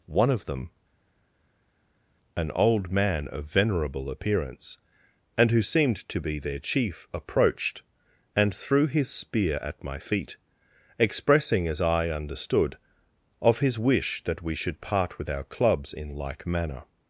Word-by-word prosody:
One 115 - +3
of 120 -10 0
them, 65 -3 -7 1.6
an 80 -2 -2
old 105 -6 +3
man 95 -7 +1
of 75 +3 -8
venerable 75 -7 +1
appearance, 70 -3 -3 0.6
and 115 0 +6
who 115 -1 +5
seemed 125 +1 +2
to - - -3
be 75 -1 -3
their 70 0 -5
chief, - - -2
approached, - - +1 0.5
and 105 -1 +4
threw 140 +2 +2
his 145 -2 0
spear 90 - 0
at - - -8
my 70 0 -6
feet, 100 -1 -4 0.6
expressing 130 - +4
as 80 +2 -2
I 85 0 +2
understood, 75 -2 -1 0.6
of 115 +1 +5
his 130 -5 +1
wish 125 +1 +2
that 95 - -3
we 80 -1 -3
should - - -4
part - - -1
with - - -6
our 70 -1 -4
clubs 70 +1 +1
in 75 -2 -9
like 70 0 -8
manner. 85 -7 -3
85 Hz, 145 wpm, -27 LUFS, 75-115 Hz, 1.6 s, and